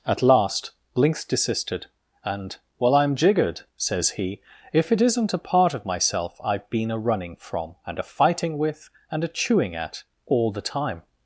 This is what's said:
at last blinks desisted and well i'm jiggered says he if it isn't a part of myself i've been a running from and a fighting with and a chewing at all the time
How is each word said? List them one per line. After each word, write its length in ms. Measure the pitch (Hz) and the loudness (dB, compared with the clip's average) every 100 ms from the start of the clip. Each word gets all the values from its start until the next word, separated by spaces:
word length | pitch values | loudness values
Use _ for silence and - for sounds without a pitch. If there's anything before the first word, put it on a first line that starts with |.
at 200 | - 104 | -2 2
last 480 | 127 127 98 - - _ _ | 6 6 4 -4 -10 _ _
blinks 280 | 127 147 160 | 0 0 0
desisted 640 | - 123 - 113 - 92 - _ _ _ | -4 -2 -2 -4 -4 -8 -10 _ _ _
and 320 | 104 101 95 - _ _ | -8 -6 -8 -14 _ _
well 160 | 123 | 2
i'm 200 | 143 143 | 4 2
jiggered 460 | 135 165 196 95 - _ _ | 2 2 4 0 -2 _ _
says 340 | - 92 85 | -4 0 -2
he 300 | - 92 101 _ - - | -2 -6 -6 _ -20 -2
if 180 | 156 - | 0 2
it 80 | 214 | 2
isn't 320 | 240 240 220 | 2 2 -2
a 60 | 175 | -4
part 380 | - 180 180 | 0 2 2
of 100 | 139 | 0
myself 560 | 98 90 - 95 85 - | -6 -2 0 -2 -6 -6
i've 240 | 110 101 _ | -4 -4 _
been 180 | 113 113 | -4 -2
a 80 | 113 | -2
running 380 | 113 107 87 | -2 -2 -4
from 400 | - - 87 80 - | -14 -8 -8 -8 -12
and 140 | - 80 | -10 -8
a 40 | |
fighting 540 | - - 190 170 165 147 | -8 4 4 4 -4 0
with 320 | 156 151 - _ _ | -2 -2 -20 _ _
and 120 | 156 | -6
a 40 | 160 | -4
chewing 480 | - - 220 101 | -4 2 2 2
at 280 | 82 82 - _ _ | -4 -8 -10 _ _
all 260 | - 127 113 | -2 0 0
the 100 | 101 | -2
time 420 | - 143 143 85 _ _ | -6 -4 -4 -6 _ _